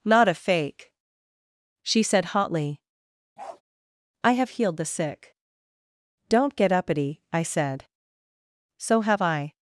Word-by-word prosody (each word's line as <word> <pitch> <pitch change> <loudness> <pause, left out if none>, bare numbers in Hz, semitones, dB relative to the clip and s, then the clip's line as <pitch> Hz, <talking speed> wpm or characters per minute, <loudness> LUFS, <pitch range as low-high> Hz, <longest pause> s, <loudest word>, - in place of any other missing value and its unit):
"Not 225 +1 +6
a 185 - +4
fake!" 170 - -3 0.9
she 225 - +3
said 200 -5 +1
hotly. 165 -8 -1 1.4
"I 235 - +6
have 255 0 +1
healed 190 -9 -1
the 165 - -4
sick!" 170 - -6 0.9
"Don't 255 +5 +3
get 195 -3 +3
uppity," 160 -5 -1
I 165 0 0
said. 145 -5 -3 0.9
"So 225 0 +2
have 210 -2 +1
I. 155 -4 -1
180 Hz, 115 wpm, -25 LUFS, 155-225 Hz, 1.4 s, Not